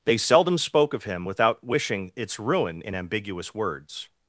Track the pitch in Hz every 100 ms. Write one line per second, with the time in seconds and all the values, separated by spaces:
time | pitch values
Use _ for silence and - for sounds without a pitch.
0 | - 117 - 160 180 170 - 156 147 117
1 | 107 90 90 95 113 - 123 139 - 104
2 | 92 127 104 - 110 180 101 82 - 92
3 | 87 107 101 90 85 104 101 71 73 -
4 | - _